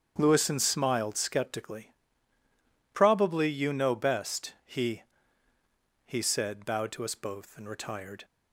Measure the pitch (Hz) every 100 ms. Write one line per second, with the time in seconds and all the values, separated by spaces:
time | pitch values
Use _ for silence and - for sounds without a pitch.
0 | _ - 151 151 - 143 - 151 135 123
1 | 107 - - 143 127 - - 107 - _
2 | _ _ _ _ _ _ _ _ _ -
3 | 202 214 196 160 156 143 143 139 135 117
4 | 135 117 - - - - _ - 120 110
5 | _ _ _ _ _ _ _ _ _ _
6 | _ 123 - - 104 101 101 110 113 -
7 | 113 - 107 101 - - 104 107 - 107
8 | 95 101 - _ _